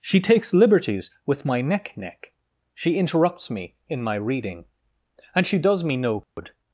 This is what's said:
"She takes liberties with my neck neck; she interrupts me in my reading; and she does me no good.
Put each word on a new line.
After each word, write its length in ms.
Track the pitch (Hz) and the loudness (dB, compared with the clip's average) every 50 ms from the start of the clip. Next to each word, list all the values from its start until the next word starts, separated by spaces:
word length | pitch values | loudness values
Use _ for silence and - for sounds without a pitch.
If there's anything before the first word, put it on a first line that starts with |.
| - | -2
"She 160 | - - 190 | 2 0 2
takes 320 | 185 - 226 220 - - | 4 4 2 4 4 4
liberties 640 | - 175 220 214 208 175 - - 104 95 87 - _ _ _ | 6 6 8 6 6 4 2 0 -4 -4 -4 -8 _ _ _
with 180 | - 139 - - | -4 -4 -2 -2
my 160 | 139 123 123 | -2 -2 -2
neck 340 | 127 143 196 196 - - - | 0 -2 -2 -4 -4 -12 -14
neck; 380 | 107 95 87 - _ - _ _ _ _ _ _ _ _ _ _ | -12 -14 -14 -14 _ -20 _ _ _ _ _ _ _ _ _ _
she 240 | - - 170 165 | -4 -2 -2 0
interrupts 540 | 196 185 - - 160 165 175 175 - - - | 0 0 0 2 0 0 0 0 -6 -10 -8
me 240 | 120 98 87 - _ _ _ | -8 -10 -10 -12 _ _ _
in 140 | _ - 127 | _ -8 -6
my 140 | 120 110 104 | -4 -4 -4
reading; 500 | 104 104 113 135 131 110 98 90 85 85 _ _ _ _ _ _ _ _ _ _ _ _ _ _ | -4 -4 -4 -4 -4 -6 -8 -10 -12 -18 _ _ _ _ _ _ _ _ _ _ _ _ _ _
and 100 | 185 185 | -2 -2
she 140 | - 208 180 | 0 -2 0
does 240 | 147 196 202 185 170 | 0 0 0 0 -2
me 120 | 156 135 | -4 -4
no 220 | 127 127 120 110 | -2 -2 -2 -4
good. 360 | 101 - _ _ - 87 - _ _ _ _ | -4 -8 _ _ -16 -16 -16 _ _ _ _